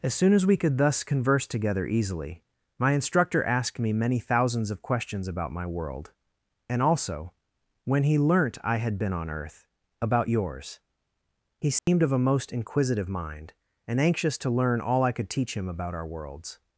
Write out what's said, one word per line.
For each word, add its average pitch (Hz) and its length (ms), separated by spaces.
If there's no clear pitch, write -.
As 131 120
soon 190 180
as 190 140
we 196 100
could 139 220
thus 143 240
converse 135 420
together 104 400
easily, 87 560
my 135 140
instructor 170 500
asked 123 340
me 113 160
many 117 260
thousands 120 520
of 101 100
questions 104 460
about 85 240
my 87 160
world, 80 440
and 120 140
also 92 520
(when 139 160
he 151 160
learnt 147 460
I 117 140
had 113 200
been 95 160
on 82 160
Earth) 78 380
about 117 300
yours. 92 500
He 147 120
seemed 175 300
of 139 120
a 127 120
most 135 280
inquisitive 120 560
mind, 78 460
and 117 100
anxious 160 380
to 120 200
learn 123 240
all 123 220
I 123 80
could 110 180
teach - 260
him 95 120
about 87 280
our 82 120
worlds. 78 540